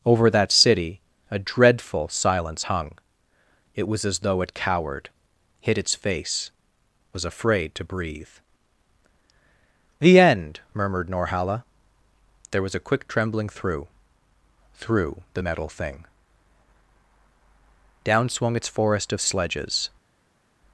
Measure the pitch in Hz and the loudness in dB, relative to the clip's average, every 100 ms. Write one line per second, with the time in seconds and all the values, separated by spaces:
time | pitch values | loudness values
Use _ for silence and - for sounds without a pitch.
0 | 120 117 113 107 98 - 123 98 85 98 | 4 4 6 4 2 4 4 4 0 -10
1 | _ _ _ 104 98 - 123 120 - 82 | _ _ _ -8 -6 6 6 6 -4 -6
2 | 76 - 98 92 82 80 - 92 76 - | -4 -2 0 0 -4 -10 -6 -6 -6 -14
3 | _ _ _ _ _ _ _ - 95 107 | _ _ _ _ _ _ _ -8 -4 -2
4 | 101 92 101 95 92 - - 87 76 69 | -2 -2 -2 -2 -4 -4 -2 -2 -4 -10
5 | - _ _ _ _ _ - 104 92 - | -12 _ _ _ _ _ -2 -2 -2 -4
6 | 104 82 - - - _ _ _ _ _ | -4 -4 -6 -8 -8 _ _ _ _ _
7 | _ 95 85 - 113 104 80 - 80 92 | _ -10 -10 -4 0 0 -2 -8 -10 -8
8 | 82 78 - - _ _ _ _ _ _ | -8 -10 -16 -20 _ _ _ _ _ _
9 | _ _ _ _ _ _ _ _ _ _ | _ _ _ _ _ _ _ _ _ _
10 | 156 185 180 107 78 78 _ 104 98 92 | 8 10 8 4 -4 -14 _ -4 -2 -2
11 | 87 90 85 90 92 110 - _ _ _ | -4 -4 -2 -2 -2 -4 -8 _ _ _
12 | _ _ _ _ - 101 95 92 - 135 | _ _ _ _ -6 -4 -4 -6 -4 -4
13 | - 117 110 110 104 - 95 78 71 _ | -2 -2 -2 -4 -6 -6 -6 -6 -8 _
14 | _ _ _ _ _ _ _ - - 110 | _ _ _ _ _ _ _ -16 -2 0
15 | 80 - - - 87 82 78 - 80 69 | 0 -6 -12 -8 -6 -6 -8 -8 -10 -10
16 | 85 _ _ _ _ _ _ _ _ _ | -20 _ _ _ _ _ _ _ _ _
17 | _ _ _ _ _ _ _ _ _ _ | _ _ _ _ _ _ _ _ _ _
18 | - 107 123 - 117 117 - - 107 104 | 0 2 2 -2 -2 -2 -4 -2 0 0
19 | - 104 - 98 85 73 - - - _ | -2 -4 -2 -2 -4 -4 -6 -6 -6 _
20 | _ _ _ _ _ _ _ | _ _ _ _ _ _ _